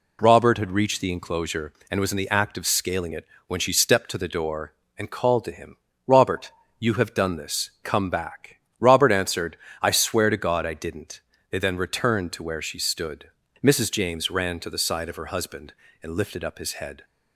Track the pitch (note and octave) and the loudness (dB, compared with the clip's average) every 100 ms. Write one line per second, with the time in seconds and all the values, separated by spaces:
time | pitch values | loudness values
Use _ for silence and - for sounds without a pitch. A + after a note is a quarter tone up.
0 | _ - A2 A#2 A#2 G#2+ G2 F#2+ G#2 - | _ 4 6 8 6 2 0 0 0 -2
1 | F#2+ F2 - E2+ E2 E2 D2+ _ _ G2 | -4 -4 -4 -4 -4 -6 -8 _ _ -2
2 | G2 G2 F#2+ G#2 G2+ - F2 - - F#2 | -2 -2 0 0 0 -4 -2 -2 -2 -4
3 | E2+ D#2 _ - _ F2+ - - - A#2 | -4 -8 _ -20 _ -4 -2 0 4 2
4 | - G2 F2+ F2 D#2+ D#2 D2+ _ _ - | 2 -8 -4 -2 -4 -4 -10 _ _ -12
5 | G#2 - B2 A#2+ - - D#2 D#2+ _ _ | -12 0 2 2 -2 -12 -20 -20 _ _
6 | - C3 A2+ E2+ - _ _ _ A2+ A#2 | 6 6 6 2 -8 _ _ _ -2 0
7 | A2 - F#2+ E2 C#2+ - - _ - A2 | 0 0 -2 -2 -6 -6 -6 _ -2 -2
8 | F#2+ E2+ E2 - - - _ _ A#2 C3 | 0 -4 -6 -14 -20 -20 _ _ 6 8
9 | C#3 G2 F#2 F#2 E2+ - - - G2+ F#2+ | 6 4 0 -4 -6 -10 -20 -2 0 2
10 | - A2+ G#2+ G#2 F2+ E2+ E2 D#2+ E2+ D#2 | 2 2 2 2 0 -2 -2 -6 -10 -10
11 | - - _ _ _ G2 F#2+ F2+ F2+ - | -16 -20 _ _ _ -4 -2 -2 -6 -2
12 | B2 G#2+ F2 - E2 D#2+ - F#2+ - - | 0 0 -4 -8 -8 -8 -8 -6 -6 -4
13 | D#2+ C#2 - _ _ _ C3 C#3 A2 - | -8 -10 -18 _ _ _ 2 4 0 -2
14 | F2+ E2 - F#2 F2+ E2+ E2+ D#2+ - E2 | -4 -4 -4 -2 -2 -4 -8 -6 -4 -4
15 | E2 E2+ E2 F#2 E2+ C#2+ D2 - _ _ | -6 -10 -8 -8 -8 -12 -18 -20 _ _
16 | D#2+ E2 G2+ F2+ E2 - D2+ - D2 C2+ | -8 -6 -6 -6 -10 -8 -12 -10 -12 -14
17 | _ _ _ | _ _ _